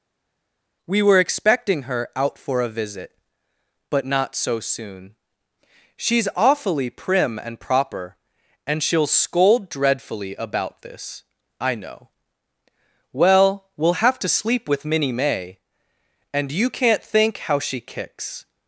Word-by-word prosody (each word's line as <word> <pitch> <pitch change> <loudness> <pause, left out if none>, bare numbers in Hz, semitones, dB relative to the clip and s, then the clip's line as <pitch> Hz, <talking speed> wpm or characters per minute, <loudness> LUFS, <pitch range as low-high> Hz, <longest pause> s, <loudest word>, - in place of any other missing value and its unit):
We 200 +4 +1
were 200 -2 +7
expecting 195 - +2
her 120 -2 -4
out 135 +2 -1
for 130 -2 -3
a 120 - -1
visit, 105 -4 -8 0.8
but 140 -2 0
not 135 0 -1
so 115 - -1
soon. 100 -3 -7 0.8
She's 230 -3 +1
awfully 195 - +2
prim 160 - 0
and 115 0 -10
proper 130 -9 -2 0.5
and 150 +1 -1
she'll 155 -2 +2
scold 190 - +4
dreadfully 135 - -2
about 115 -2 -5
this, - - -12 0.4
I - - 0
know. - - -14 1.0
Well, 195 +1 +4
we'll 165 +3 +2
have 250 +5 +3
to 185 - -2
sleep 235 +4 +1
with 145 0 -1
Minnie 150 -4 0
May 95 -8 -2 0.7
and 145 -1 -2
you 215 - +1
can't 235 -4 +2
think 215 -1 +2
how 145 -2 0
she 130 -3 -4
kicks." - - -9
145 Hz, 130 wpm, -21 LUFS, 120-195 Hz, 1.0 s, were